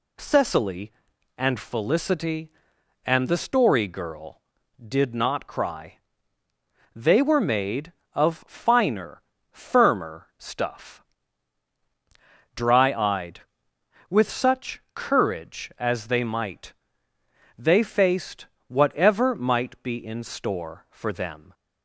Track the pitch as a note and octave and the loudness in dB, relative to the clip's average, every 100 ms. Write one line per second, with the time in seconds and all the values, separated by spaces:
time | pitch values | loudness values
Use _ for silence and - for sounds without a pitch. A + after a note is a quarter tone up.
0 | _ - - C#4+ B3+ D3+ G2+ F2+ G#2 _ | _ -20 0 2 2 0 0 -6 -12 _
1 | _ _ _ - C3 B2+ - - A2+ E3 | _ _ _ -2 -2 -2 -4 -4 -2 -4
2 | - F3 E3 D#3 D#3+ _ _ _ _ _ | -2 -4 -4 -8 -10 _ _ _ _ _
3 | - B2+ B2+ E3+ - C4 A#3+ C3 G#2 F#2+ | -2 0 0 -4 -2 2 4 2 0 -6
4 | E2+ D2+ D#2 - _ _ _ _ A2+ C#3 | -10 -10 -16 -18 _ _ _ _ -6 -2
5 | C3+ A#2 A#2+ C#3 - - F#2 D#2+ E2 _ | -2 0 -2 -2 -6 -6 -4 -6 -14 _
6 | _ _ _ _ _ _ _ _ _ A#2 | _ _ _ _ _ _ _ _ _ -2
7 | C3 G3+ C#4 D4+ F3 G#2+ G2 B2 D#3 _ | 4 4 4 2 2 0 -2 -6 -8 _
8 | _ - D#3+ D#3+ - - - A#3+ F#3 G#2 | _ 0 0 -2 -18 -6 2 2 2 -4
9 | E2 C#2+ _ _ _ - - B3+ G#3 G#2+ | -8 -16 _ _ _ -20 2 4 6 4
10 | D#2+ D#2+ _ _ - - D#2 - - - | -6 -12 _ _ -16 -6 -6 -6 -20 -20
11 | _ _ _ _ _ _ _ _ _ _ | _ _ _ _ _ _ _ _ _ _
12 | _ _ _ _ _ - A#2 B2 C3 A2+ | _ _ _ _ _ -4 4 6 4 2
13 | G#2 G2 F2 - _ _ _ _ _ _ | 0 0 -6 -14 _ _ _ _ _ _
14 | _ G3 A3 - C4 C4 - - _ - | _ 2 2 2 0 0 -6 -14 _ -14
15 | - C4+ C#3 F2 E2 - - _ A#2+ A#2+ | 0 2 2 -2 -10 -14 -16 _ -2 -2
16 | G#2+ B2 A#2 A2+ G#2+ E2+ - _ _ _ | 0 -2 0 -2 -4 -8 -20 _ _ _
17 | _ _ _ _ _ - B2 F#3+ A3 - | _ _ _ _ _ -4 2 2 2 2
18 | F#3 F3+ - - - _ _ B2+ C#3+ - | 2 2 -6 -18 -20 _ _ 2 2 4
19 | F#3+ G3+ C4 A#3 B2 A#2+ B2 - B2+ A#2+ | 2 4 -2 0 0 0 -2 -8 -8 -8
20 | G2 A2+ A#2 - A2+ F#2 E2 E2 _ _ | -6 -10 -10 -8 -6 -6 -8 -14 _ _
21 | A2 F#2 F2+ D#2 D#2 _ _ _ | -8 -4 -8 -8 -20 _ _ _